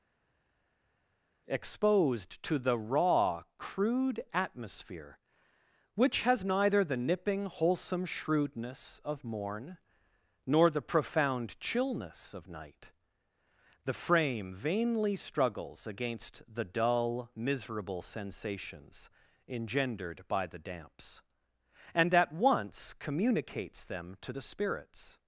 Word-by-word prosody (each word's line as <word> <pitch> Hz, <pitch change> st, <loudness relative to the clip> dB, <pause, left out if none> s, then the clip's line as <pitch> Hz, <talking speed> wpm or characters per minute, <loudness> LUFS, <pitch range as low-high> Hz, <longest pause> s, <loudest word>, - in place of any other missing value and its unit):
Exposed 160 Hz, -, +2 dB
to 155 Hz, -, +1 dB
the 125 Hz, -2 st, +2 dB
raw, 115 Hz, -, +3 dB
crude 250 Hz, +6 st, 0 dB
atmosphere, 105 Hz, -, -5 dB, 0.7 s
which 255 Hz, +7 st, +4 dB
has 250 Hz, -4 st, +4 dB
neither 200 Hz, +1 st, +4 dB
the 140 Hz, -7 st, -1 dB
nipping, 185 Hz, +9 st, 0 dB
wholesome 180 Hz, +1 st, 0 dB
shrewdness 145 Hz, -7 st, -2 dB
of 150 Hz, -2 st, -5 dB
morn, 110 Hz, -, -6 dB, 0.7 s
nor 160 Hz, +5 st, +7 dB
the 150 Hz, -1 st, -1 dB
profound 140 Hz, -7 st, +1 dB
chillness 250 Hz, -, -2 dB
of 95 Hz, -1 st, -12 dB
night, 80 Hz, -4 st, -14 dB, 0.9 s
the -, -, -1 dB
frame 125 Hz, -, +2 dB
vainly 210 Hz, -, +1 dB
struggles 130 Hz, -, -2 dB
against 115 Hz, +2 st, -6 dB
the 115 Hz, +1 st, -3 dB
dull, 120 Hz, +4 st, 0 dB
miserable 110 Hz, -7 st, -3 dB
sensations 100 Hz, -7 st, -8 dB, 0.4 s
engendered 115 Hz, -7 st, -2 dB
by 95 Hz, -2 st, 0 dB
the 90 Hz, -, -13 dB
damps, 85 Hz, -1 st, -12 dB, 0.7 s
and 170 Hz, +1 st, +5 dB
at 175 Hz, -3 st, +7 dB
once 245 Hz, +11 st, +2 dB
communicates 195 Hz, -, -1 dB
them 90 Hz, +1 st, -9 dB
to 125 Hz, -, -7 dB
the 135 Hz, +2 st, -6 dB
spirits. 205 Hz, +7 st, -5 dB
130 Hz, 100 wpm, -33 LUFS, -, 0.9 s, nor